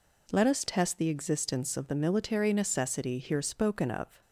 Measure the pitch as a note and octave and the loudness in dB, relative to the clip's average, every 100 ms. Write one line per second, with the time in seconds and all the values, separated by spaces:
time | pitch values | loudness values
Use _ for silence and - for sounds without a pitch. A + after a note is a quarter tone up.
0 | _ _ - F#3+ A#3 C#4 - - F3 - | _ _ 0 4 4 2 -2 0 0 0
1 | E3 D3 - D3+ - C3 B2+ - C#3 C#3+ | -2 -2 -2 -2 0 -2 -2 -4 -2 0
2 | D#3 G#3 - G#3+ G#3 G#3 G3 - B2+ - | 2 0 0 0 2 2 0 0 -2 -2
3 | B2+ B2+ - D3 C#3+ - G#3+ G#3 C#3 - | -4 -4 -2 -2 -2 0 0 2 -2 -2
4 | - - _ | -8 -12 _